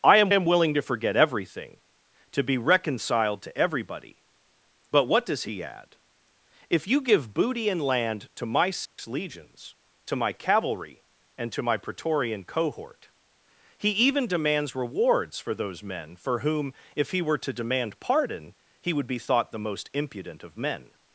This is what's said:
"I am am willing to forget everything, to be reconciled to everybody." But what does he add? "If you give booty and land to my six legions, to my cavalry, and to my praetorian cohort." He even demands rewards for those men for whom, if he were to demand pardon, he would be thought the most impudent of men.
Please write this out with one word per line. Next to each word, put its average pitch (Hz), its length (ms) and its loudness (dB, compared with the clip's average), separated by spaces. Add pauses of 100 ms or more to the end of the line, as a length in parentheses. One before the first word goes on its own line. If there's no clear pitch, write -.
"I 185 140 10
am 208 140 6
am 190 140 4
willing 170 280 4
to 147 80 2
forget 110 360 0
everything, 101 640 0 (500)
to 143 100 0
be 127 160 0
reconciled 120 840 2
to - 160 -10
everybody." 95 680 -4 (680)
But 139 160 4
what 220 200 2
does 151 180 -4
he 101 180 -8
add? 53 360 -14 (720)
"If 170 180 0
you 269 140 2
give 160 320 2
booty 226 340 0
and 180 160 0
land 117 520 0
to 123 100 -6
my 147 240 2
six - 380 -12
legions, 123 680 -10 (300)
to 139 100 -4
my 117 160 0
cavalry, 120 720 -2 (340)
and 120 140 -6
to 135 100 -4
my 117 140 0
praetorian 117 720 -4
cohort." 123 640 -6 (680)
He 208 120 0
even 254 360 2
demands 151 480 0
rewards 131 640 0
for 117 160 -4
those 98 300 -4
men 85 320 -8
for 120 240 -2
whom, 143 320 -2 (240)
if 147 160 -2
he 185 80 -2
were 151 200 0
to 135 120 -6
demand 117 480 -4
pardon, 110 560 -2 (240)
he 175 140 -2
would 139 140 -2
be 123 100 -4
thought 120 340 0
the 110 80 -6
most 104 340 -6
impudent 92 500 -8
of 82 120 -16
men. 107 400 -8 (180)